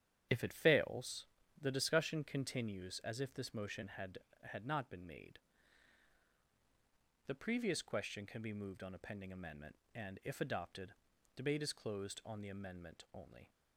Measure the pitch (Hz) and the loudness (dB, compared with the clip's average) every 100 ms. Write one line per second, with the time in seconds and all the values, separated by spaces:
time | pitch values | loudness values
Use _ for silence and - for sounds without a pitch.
0 | _ _ _ 123 107 - 165 131 - 117 | _ _ _ 2 2 6 10 10 8 -2
1 | - - - _ _ - 143 131 - 160 | -4 -8 -10 _ _ -2 0 2 6 6
2 | - 160 143 139 131 131 113 95 92 - | 6 -2 0 0 2 0 0 -2 -4 -4
3 | - 113 135 - 120 117 101 - 98 - | -4 -2 -2 -2 -4 -2 -2 -4 -6 -6
4 | 95 90 - - 107 104 117 151 - 90 | -6 -8 -14 -16 -8 -6 0 0 0 -8
5 | 87 64 50 - _ _ - - - - | -8 -10 -12 -18 _ _ -20 -20 -20 -20
6 | - _ _ _ _ _ _ _ _ _ | -20 _ _ _ _ _ _ _ _ _
7 | _ _ - 135 - 240 226 151 - 110 | _ _ -6 -2 0 2 4 2 2 0
8 | - - 101 117 110 104 101 92 95 90 | 0 -4 -6 -4 -2 -2 -4 -4 -6 -6
9 | - 104 95 92 85 73 73 - _ 117 | -6 -6 -4 -6 -6 -6 -10 -14 _ -8
10 | 98 95 127 - 143 107 85 - 92 - | -6 -4 -6 -2 0 0 -2 -8 -10 -12
11 | _ _ _ - 135 147 147 - 117 101 | _ _ _ -2 0 2 0 -2 -2 -2
12 | 98 - - 107 101 98 98 90 85 - | -2 -6 -8 -6 -6 -6 -6 -8 -10 -12
13 | - 95 73 60 - _ _ | -14 -14 -12 -16 -18 _ _